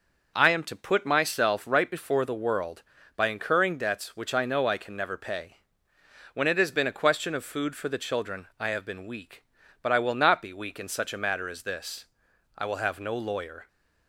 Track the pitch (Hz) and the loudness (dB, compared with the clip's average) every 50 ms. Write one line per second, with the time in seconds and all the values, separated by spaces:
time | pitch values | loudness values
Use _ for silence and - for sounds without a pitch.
0 | _ _ _ _ _ _ _ 120 139 165 170 165 156 - 120 - - - 190 202 | _ _ _ _ _ _ _ 6 6 6 6 4 -2 -8 -12 -12 0 2 2 2
1 | - 143 147 151 156 - - - 120 110 104 104 - 117 127 147 175 - - 165 | 4 4 2 2 2 2 0 2 2 2 2 0 0 2 2 2 2 2 -4 -12
2 | - - 143 135 131 123 123 110 110 117 113 98 87 85 85 - _ _ _ _ | -2 0 2 2 2 0 -2 -2 0 0 0 0 -2 -4 -8 -14 _ _ _ _
3 | - - _ - 110 110 107 104 - - 160 170 185 190 175 135 120 107 101 - | -20 -14 _ 0 0 0 0 -4 -2 2 2 2 4 2 0 -2 -2 -2 -2 -4
4 | - - - 110 113 - - 127 127 123 135 143 135 117 104 98 - - 101 101 | -6 -14 -10 -10 -6 -2 0 0 0 2 0 2 2 2 0 -2 -4 -10 -6 -6
5 | 98 92 95 - - - 101 87 82 85 _ _ _ _ _ _ _ _ _ _ | -6 -6 -6 -8 -6 -6 -6 -6 -6 -10 _ _ _ _ _ _ _ _ _ _
6 | _ _ - - - - _ 131 139 156 165 175 190 151 - 151 139 127 - - | _ _ -20 -20 -20 -12 _ 0 0 2 4 4 2 2 2 0 0 0 -2 4
7 | - 151 151 - - 175 160 131 - - - 147 143 151 143 - - 139 135 127 | 4 4 4 4 -2 -4 -4 -4 -6 -6 -4 -2 -2 -2 -4 -4 -4 -4 -4 -4
8 | - - 131 120 107 101 98 95 92 - _ _ 113 110 107 104 98 104 98 92 | -2 -2 -2 -2 -2 -4 -8 -10 -12 -18 _ _ -4 -2 -2 -4 -4 -6 -10 -10
9 | 95 104 120 110 90 _ - - _ _ _ _ _ - _ _ - 120 120 123 | -10 -12 -12 -12 -12 _ -20 -20 _ _ _ _ _ -20 _ _ 0 2 4 4
10 | 120 123 120 123 147 165 180 - - 95 92 98 104 101 92 - 98 95 - - | 4 2 2 6 6 6 6 4 0 -14 -10 -8 -10 -10 -8 -10 -10 -6 -4 -4
11 | 107 - - 101 104 101 95 92 92 90 87 85 - 101 92 82 - - - - | -4 -4 -4 -4 -2 -2 -2 -2 -4 -8 -8 -8 -6 -6 -6 -6 -8 -10 -12 -12
12 | - _ _ _ _ _ _ _ _ _ _ - 104 104 104 95 107 101 92 101 | -16 _ _ _ _ _ _ _ _ _ _ -8 -4 -4 -2 0 0 -2 -2 -2
13 | 101 107 113 120 113 107 101 98 87 80 80 82 - _ _ _ _ _ _ _ | -6 -4 -4 -4 -2 -2 -4 -4 -4 -8 -12 -16 -18 _ _ _ _ _ _ _
14 | _ | _